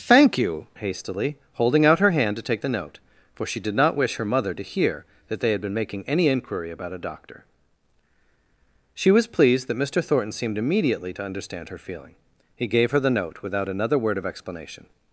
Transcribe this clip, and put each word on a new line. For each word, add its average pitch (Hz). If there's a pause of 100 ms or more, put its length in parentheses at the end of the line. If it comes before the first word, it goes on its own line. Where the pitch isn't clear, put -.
"Thank 262
you!" 82 (100)
hastily, 104 (180)
holding 127
out 160
her 196
hand 110
to 110
take 113
the 143
note, 98 (340)
for 110
she -
did 104
not 139
wish 135
her 117
mother 107
to -
hear 98 (220)
that 110
they 113
had 98
been 98
making 101
any 160
inquiry 101
about 87
a 92
doctor. - (1500)
She -
was 220
pleased 127
that 117
Mister 143
Thornton 110
seemed 110
immediately 113
to 101
understand 95
her 92
feeling; 78 (380)
he 123
gave 117
her 143
the 131
note 92
without 98
another 113
word 107
of 92
explanation. 85 (240)